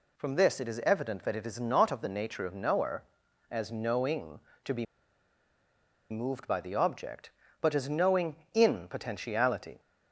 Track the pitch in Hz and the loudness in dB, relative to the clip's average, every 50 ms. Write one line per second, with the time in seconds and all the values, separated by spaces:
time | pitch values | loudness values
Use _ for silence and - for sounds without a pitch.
0 | _ _ _ _ - 135 135 156 196 156 - - 127 117 110 117 - 156 196 170 | _ _ _ _ -4 -2 4 6 6 6 6 2 -4 -4 -4 0 4 4 4 4
1 | 147 113 101 92 - 120 101 110 101 113 101 120 123 117 123 156 214 - 139 113 | 2 -4 -4 -2 -2 -4 -4 -2 -4 -6 -6 -4 -2 2 4 4 4 4 2 -4
2 | 117 98 95 101 107 113 - - 98 90 90 98 101 135 190 190 80 62 - 95 | -4 -4 -4 -4 -4 -6 -4 -6 -6 -6 -4 -4 -2 0 0 0 0 -2 -4 -6
3 | - _ _ _ _ _ _ _ _ _ 117 113 107 98 117 110 110 117 120 123 | -8 _ _ _ _ _ _ _ _ _ -6 -6 -4 -4 -6 -4 -2 0 0 0
4 | 127 135 160 143 87 76 76 - _ _ - _ _ - 131 113 113 _ _ _ | 0 0 -2 -4 -6 -10 -14 -18 _ _ -20 _ _ -4 -4 -4 -4 _ _ _
5 | _ _ _ _ _ _ _ _ _ _ _ _ _ _ _ _ _ _ _ _ | _ _ _ _ _ _ _ _ _ _ _ _ _ _ _ _ _ _ _ _
6 | _ _ 110 110 120 131 135 123 - - 101 92 82 90 95 113 156 180 - - | _ _ -6 -4 -4 -4 -4 -6 -4 -4 -4 -4 -2 -4 0 0 0 0 0 -4
7 | - 60 55 - - - _ _ _ _ _ _ - 156 143 143 127 139 151 156 | -10 -10 -10 -12 -16 -20 _ _ _ _ _ _ 0 2 2 2 -2 -2 0 2
8 | 180 190 185 185 175 160 147 - _ _ - 220 226 196 123 92 85 92 - - | 4 4 4 2 2 -2 -6 -10 _ _ 4 6 6 6 4 0 -6 -8 -10 -6
9 | - 123 107 - - 120 107 110 123 127 113 92 - 78 62 - _ _ _ _ | -6 -6 -6 -6 -6 -4 2 2 4 4 2 0 -6 -12 -16 -18 _ _ _ _
10 | _ _ | _ _